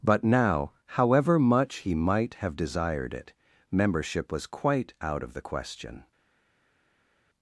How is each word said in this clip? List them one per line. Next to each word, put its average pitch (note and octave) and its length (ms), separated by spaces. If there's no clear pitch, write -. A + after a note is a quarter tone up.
But G#2+ 200
now, A2 480
however C#3 400
much B2+ 480
he F#2+ 80
might F#2 420
have E2+ 200
desired D#2 580
it, B1 200
membership F2 600
was D2+ 160
quite - 520
out D2+ 220
of B1 120
the C#2 100
question. - 640